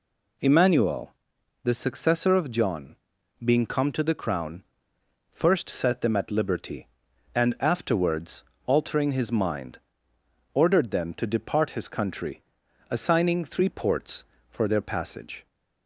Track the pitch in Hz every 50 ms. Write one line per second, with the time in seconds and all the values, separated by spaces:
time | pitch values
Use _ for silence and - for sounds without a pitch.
0 | _ _ _ _ _ _ _ _ - 135 143 160 180 190 180 139 104 85 71 62
1 | 58 - _ _ _ _ _ _ _ _ _ _ _ 123 120 - - 131 - -
2 | - 165 165 - - 190 190 190 160 135 113 113 110 95 87 78 67 69 - _
3 | _ _ _ _ _ _ _ _ 117 117 120 120 120 - - 135 135 143 131 -
4 | 151 151 160 - - 117 98 85 73 78 82 92 _ _ _ _ _ _ _ _
5 | _ _ _ _ _ _ _ - - 170 190 180 - - - - - 127 123 -
6 | - 117 110 101 - - 104 107 104 95 92 82 - - 76 65 - _ _ _
7 | _ _ _ _ _ _ _ 120 120 120 117 - - 151 175 - - - 123 95
8 | 90 85 80 80 85 - - - _ _ _ _ _ - 135 151 151 - - 151
9 | 147 147 135 131 123 107 117 107 95 87 76 71 65 64 - - _ _ _ _
10 | _ _ _ _ _ _ _ _ _ _ _ 135 160 175 190 180 127 104 101 92
11 | 82 85 82 - 120 104 110 110 - - - 156 156 - - 117 - - - -
12 | 107 98 85 - 87 76 67 - _ _ _ _ _ _ _ _ _ _ 123 117
13 | - - 165 165 170 175 175 180 165 - - - 185 185 - - - 104 85 71
14 | - - - - - _ _ _ _ _ - - 113 101 107 107 101 - - 87
15 | 80 - - 53 57 - - - _ _ _ _ _ _ _ _ _